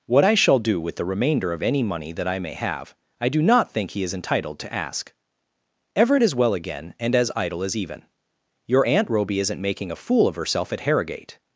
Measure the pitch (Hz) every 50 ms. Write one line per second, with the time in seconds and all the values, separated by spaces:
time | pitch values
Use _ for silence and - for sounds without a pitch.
0 | _ - 120 135 175 202 226 202 - 180 143 123 107 110 101 87 80 85 - -
1 | 87 90 95 98 117 147 156 123 95 87 85 80 87 110 139 143 120 104 87 80
2 | 76 80 85 92 90 90 92 95 90 78 73 - 117 101 78 69 67 - - _
3 | _ _ _ _ 120 131 131 156 156 196 240 247 190 - - 113 101 90 - 101
4 | 95 90 92 92 87 - 147 110 80 76 76 - - - 113 104 80 69 - -
5 | - - _ _ _ _ _ _ _ _ _ _ _ _ _ _ _ _ _ 180
6 | 233 233 285 277 240 190 139 120 123 117 101 87 82 90 76 71 78 85 - _
7 | 117 120 120 123 123 113 - 113 98 87 87 85 95 98 101 110 92 78 76 65
8 | _ _ _ _ _ _ _ _ _ _ _ _ _ - 120 135 131 113 135 190
9 | 226 - 117 107 104 92 101 95 98 95 95 71 98 101 95 - 101 87 82 -
10 | - - - 247 151 98 80 85 80 - - 90 90 - 110 - - 143 156 123
11 | 85 78 76 - - - - _ _ _ _